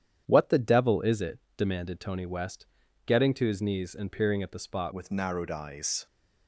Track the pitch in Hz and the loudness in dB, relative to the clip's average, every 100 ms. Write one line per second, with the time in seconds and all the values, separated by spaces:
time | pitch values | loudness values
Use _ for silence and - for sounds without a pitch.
0 | _ _ - 139 - 151 113 117 127 101 | _ _ 4 4 6 0 6 4 6 2
1 | 107 110 85 - _ - 101 90 87 87 | 2 0 -4 -8 _ -4 -2 -2 -6 -8
2 | - 92 90 87 92 - - _ _ _ | -6 -6 -4 -6 -6 -8 -20 _ _ _
3 | - 120 135 135 117 98 104 95 90 - | 2 4 4 2 0 0 0 -2 -4 -8
4 | 98 - 107 101 92 92 - 98 87 92 | -10 0 0 0 -4 -10 -8 -6 -4 -8
5 | - 98 95 90 85 78 76 71 73 - | -6 -4 -2 -2 -4 -8 -8 -8 -6 -6
6 | - _ _ _ | -10 _ _ _